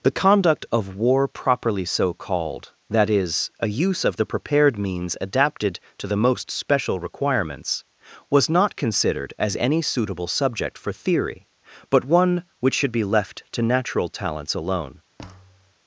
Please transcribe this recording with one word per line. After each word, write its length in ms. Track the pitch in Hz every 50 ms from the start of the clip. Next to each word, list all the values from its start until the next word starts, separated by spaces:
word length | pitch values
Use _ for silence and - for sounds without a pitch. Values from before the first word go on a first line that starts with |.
| -
The 80 | 143
conduct 540 | - - - 190 208 202 175 170 151 - - _
of 240 | - 117 101 98 95
War 320 | 98 110 123 131 135 139
properly 580 | 135 _ - - 139 127 - - 117 104 95 92
so 260 | - - - 101 90
called, 640 | 87 _ - - 95 87 82 78 69 62 - - _ _ _ _
that 180 | 98 110 104
is, 440 | 101 107 101 92 85 80 - - - _ _
a 80 | 117
use 360 | 107 104 117 170 196 185 - -
of 120 | 107 87
the 100 | - 107
prepared 540 | - - 107 _ - 147 147 147 143 117 101
means 360 | 101 98 92 87 90 87 - -
adapted 580 | 98 95 101 127 139 151 _ - 107 101 87 - _ - _ -
to 80 | -
the 100 | 95 101
most 320 | 101 113 127 127 - - -
special 500 | - - - - 143 135 - - 98 90
requirements, 840 | 82 85 - - 139 143 135 113 90 78 71 69 73 - - - _ _ _ _ _ - - - _
was 220 | _ 143 139 135 -
not 260 | 160 175 202 208 -
considered 600 | - 151 117 104 - - 101 78 71 69 - -
as 180 | - - 107 98
any 260 | - 98 131 151 165 156
suitable 420 | - - 127 107 107 92 85 87
subject 500 | 85 - - 139 131 120 - 80 69 _
for 160 | - - 104
theory, 540 | 95 - - 190 175 147 95 67 57 - _ _ _ _ _ - - - - _
but 120 | - 135 123
one 420 | 131 160 175 185 180 175 175 - _ _ _
which 140 | - 135 -
should 180 | - - 131 113
be 100 | 117 107
left 400 | 98 107 107 95 - - - _ _
to 100 | - -
natural 460 | 117 113 123 131 127 - - 110 90
talents 480 | 85 - - - 87 78 78 76 - -
alone. 460 | 85 80 90 95 87 76 65 69 82 _ _ _ _ - - - - - _ _ _ _ _ _ _ _